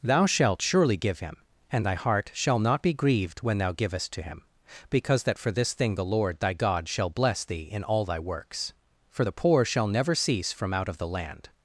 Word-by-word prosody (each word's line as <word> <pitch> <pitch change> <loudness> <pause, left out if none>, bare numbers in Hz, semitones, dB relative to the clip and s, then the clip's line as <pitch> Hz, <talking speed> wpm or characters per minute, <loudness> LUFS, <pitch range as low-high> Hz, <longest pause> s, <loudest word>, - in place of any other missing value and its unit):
Thou 135 +10 +5
shalt 195 - +3
surely 170 - +4
give - - -2
him; - - -10 0.3
and 115 -4 0
thy 95 - +1
heart 100 +2 0
shall 130 -5 +2
not 115 +3 +2
be 175 -2 +2
grieved 125 - 0
when 110 -4 0
thou 95 -2 0
givest 90 0 -3
to - - -7
him, - - -12 0.5
because 130 -2 +2
that - - 0
for - - -2
this 120 -1 0
thing 115 -7 0
the 95 - -2
Lord 95 -3 -1
thy 95 -2 0
God 85 -1 -1
shall 90 - -1
bless 120 +5 +1
thee 80 -2 -8
in 105 -1 -6
all 110 +1 +1
thy 85 -4 -4
works; 85 0 -6 0.4
for - - 0
the - - 0
poor 160 -7 +4
shall 110 -1 +1
never 130 +11 +1
cease 125 - +1
from 95 -3 -4
out 95 0 -2
of 85 -4 -6
the 85 - -5
land." 90 -2 -8
105 Hz, 225 wpm, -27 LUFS, 90-125 Hz, 0.5 s, Thou